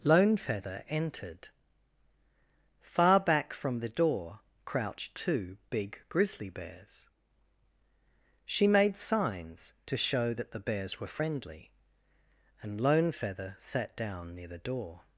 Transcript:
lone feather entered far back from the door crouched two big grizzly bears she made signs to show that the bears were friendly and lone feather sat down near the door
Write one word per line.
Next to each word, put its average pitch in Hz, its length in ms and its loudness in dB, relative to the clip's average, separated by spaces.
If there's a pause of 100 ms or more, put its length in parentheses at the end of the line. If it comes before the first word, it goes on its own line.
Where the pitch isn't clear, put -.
lone 190 320 6
feather 98 540 -6
entered 151 600 -6 (1300)
far 185 400 6
back 160 340 2
from 123 280 -2
the 117 80 -4
door 107 500 0 (260)
crouched - 480 -4
two 104 440 -4 (120)
big 101 400 -4
grizzly 160 400 0
bears 87 580 -14 (1400)
she - 220 2
made 202 320 6
signs 95 760 -2 (120)
to - 100 -2
show 120 380 0
that 113 200 -8
the 110 60 -6
bears 98 400 -4
were - 180 -8
friendly 139 580 -6 (920)
and 104 160 -6
lone 151 320 4
feather 98 480 -6
sat - 380 -4
down 87 400 -6
near 87 100 -10
the 85 120 -12
door 110 420 -6 (160)